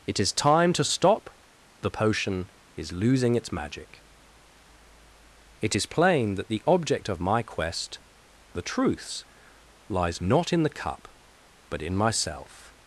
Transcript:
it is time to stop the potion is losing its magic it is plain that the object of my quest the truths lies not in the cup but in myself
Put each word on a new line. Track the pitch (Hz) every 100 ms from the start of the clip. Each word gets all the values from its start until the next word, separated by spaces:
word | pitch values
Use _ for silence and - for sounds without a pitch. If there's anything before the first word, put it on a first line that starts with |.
| -
it | 101
is | 98
time | - 143 156 175
to | 170
stop | 139 - 170 220 - - - - - -
the | 101
potion | - 110 104 - 95 90 - - -
is | 78
losing | 87 113 131 120 120
its | -
magic | 85 73 - - - - - - - - - - - - - - - - - - -
it | 110
is | 104 -
plain | - 180 160 107 98
that | -
the | 110 -
object | 185 151 123 -
of | 85
my | 90 113
quest | 117 - 82 - - - - - - - -
the | 90
truths | - - 254 87 - - - - - - - - -
lies | 95 87 82
not | 87 143 170
in | 170
the | 151
cup | - - - - - - - - - -
but | 73
in | 76 95
myself | 110 107 - 73 - - - -